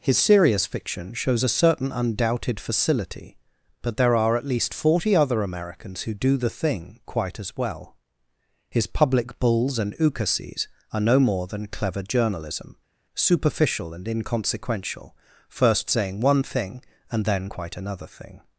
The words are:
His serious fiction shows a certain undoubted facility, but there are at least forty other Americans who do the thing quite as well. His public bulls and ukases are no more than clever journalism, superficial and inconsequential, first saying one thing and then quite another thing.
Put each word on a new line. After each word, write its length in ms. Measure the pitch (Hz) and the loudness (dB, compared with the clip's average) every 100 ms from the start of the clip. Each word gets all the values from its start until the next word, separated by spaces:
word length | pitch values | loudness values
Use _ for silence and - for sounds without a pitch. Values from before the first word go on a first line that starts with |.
His 140 | - 127 | 2 2
serious 480 | - 208 160 101 | 6 6 8 4
fiction 480 | - 123 - - 90 | 0 -6 -6 -8 -8
shows 300 | 117 - 120 | -4 0 0
a 120 | 120 | 0
certain 360 | - 165 - 135 | 4 4 4 -2
undoubted 680 | 123 120 107 113 120 - 110 | 0 -2 2 0 0 -2 -4
facility, 800 | - - - 135 95 - - - _ _ _ _ | -4 -2 0 0 -2 -10 -14 -20 _ _ _ _
but 140 | 117 110 | -6 2
there 180 | 123 | 2
are 200 | 117 110 | 4 2
at 120 | 117 139 | 2 0
least 260 | 123 - | -2 -2
forty 420 | - 156 170 214 | 0 2 2 2
other 280 | 180 139 113 | 4 4 2
Americans 580 | 98 90 87 - 101 92 | 0 -4 -8 -10 -12 -8
who 140 | - | -6
do 220 | 104 131 139 | 0 0 2
the 120 | 117 | 0
thing 500 | - 160 104 82 - | 0 -2 -2 -6 -16
quite 340 | - 120 95 - | -6 -2 -2 -6
as 160 | 101 | -10
well. 420 | - 120 80 80 _ _ _ _ _ _ _ _ | -6 -6 -6 -14 _ _ _ _ _ _ _ _
His 200 | 120 - | -2 0
public 500 | - 143 127 123 - | 2 4 4 0 0
bulls 400 | 123 117 131 123 | 2 2 0 0
and 180 | 104 - | -4 0
ukases 680 | 156 - 104 - - - - _ _ | 0 0 -4 -4 -6 -8 -10 _ _
are 80 | 107 | 0
no 180 | 107 135 | 4 4
more 280 | 127 92 90 | 4 0 -4
than 200 | 104 104 | -8 -8
clever 340 | - 98 98 | -4 -2 -2
journalism, 760 | 95 123 113 90 78 - - - _ _ _ | -2 0 0 -2 -6 -10 -12 -18 _ _ _
superficial 800 | - - 180 151 - 151 - 85 | -4 2 4 2 2 0 0 -8
and 140 | 82 98 | -8 -4
inconsequential, 1120 | 113 107 117 - - - 110 - - - _ _ _ _ | -4 -2 -2 -2 -4 -4 -4 -6 -10 -14 _ _ _ _
first 420 | - 120 107 - | 2 4 4 0
saying 300 | 120 98 98 | -2 -2 0
one 240 | 127 143 | 2 2
thing 400 | 131 131 95 127 _ _ _ | 2 -4 -4 -10 _ _ _
and 140 | 113 | -2
then 260 | 104 98 95 | 0 0 -2
quite 300 | - 85 - | -6 -8 -6
another 300 | 98 95 76 | -6 -6 -10
thing. 340 | - - 87 _ | -14 -16 -16 _